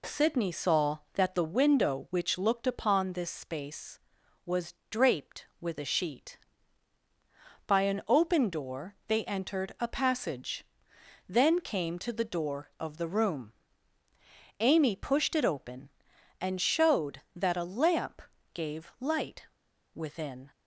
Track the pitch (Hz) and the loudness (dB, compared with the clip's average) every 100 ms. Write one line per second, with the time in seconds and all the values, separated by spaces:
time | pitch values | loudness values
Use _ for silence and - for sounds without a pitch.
0 | - - 311 262 196 - 185 156 147 151 | -12 0 2 2 -2 0 2 4 2 -2
1 | _ - 185 - 160 190 294 277 170 135 | _ -2 0 0 0 2 4 4 4 0
2 | 143 175 175 - 202 240 254 240 220 196 | -2 -2 -2 0 0 0 -4 -2 0 2
3 | 190 175 175 - - 156 143 151 - - | 0 -4 -6 -10 -8 -8 -8 -12 -16 -20
4 | _ _ _ _ - 180 170 _ _ 220 | _ _ _ _ -2 -2 -2 _ _ 2
5 | 254 165 _ - - _ 170 156 143 - | 2 2 _ -20 -20 _ -6 -6 -4 -2
6 | 175 127 - - _ _ _ _ _ _ | -4 -8 -16 -20 _ _ _ _ _ _
7 | _ _ _ _ - - - 196 196 202 | _ _ _ _ -20 -20 0 2 4 0
8 | - 269 330 330 226 165 131 131 180 _ | 4 4 6 4 4 0 -6 -8 -8 _
9 | - 220 - 196 190 190 190 - 233 - | -2 -2 0 -4 -4 -4 -4 -6 -6 0
10 | 262 254 - 127 - - - _ _ _ | 0 0 -4 -6 -8 -10 -12 _ _ _
11 | - - - 196 294 339 - 196 165 175 | -20 -20 0 2 4 2 0 -4 -2 -4
12 | - 208 226 175 151 143 151 _ 160 156 | -6 -4 -2 -2 -2 -4 -8 _ -8 -4
13 | 165 202 220 147 107 _ _ _ _ _ | -2 0 0 0 -8 _ _ _ _ _
14 | _ _ _ - - _ 233 330 277 196 | _ _ _ -20 -20 _ 4 6 4 0
15 | - 294 - 320 240 143 - 127 135 _ | 0 0 2 0 0 -2 -8 -14 -16 _
16 | _ _ _ _ 190 185 - - 320 233 | _ _ _ _ -4 -2 -2 2 4 4
17 | 147 - _ - 180 175 175 202 320 311 | 0 -8 _ -2 0 0 -4 2 2 2
18 | 147 - - _ _ - 156 156 160 _ | -2 -10 -20 _ _ -6 -4 -6 -10 _
19 | 269 320 - - - _ _ _ _ 147 | -4 -2 -4 -10 -20 _ _ _ _ -8
20 | 156 - 151 127 135 _ | -8 -6 -8 -8 -14 _